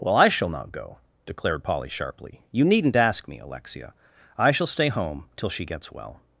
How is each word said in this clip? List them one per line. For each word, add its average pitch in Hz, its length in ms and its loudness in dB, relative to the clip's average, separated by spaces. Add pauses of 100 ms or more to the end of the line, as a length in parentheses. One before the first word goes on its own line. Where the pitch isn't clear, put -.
"Well, 92 140 2
I 175 120 8
shall 95 200 0
not 71 220 -8
go," - 260 -12 (300)
declared 80 360 -2
Polly 71 240 -2
sharply; - 540 -10 (100)
"you 127 140 4
needn't 175 300 4
ask 113 320 4
me, 69 100 -12
Alexia. 65 560 -10 (420)
I 117 140 4
shall 143 160 2
stay 151 220 0
home 80 380 -2 (100)
till 104 140 -4
she - 140 -6
gets 78 280 -8
well." 53 300 -14 (200)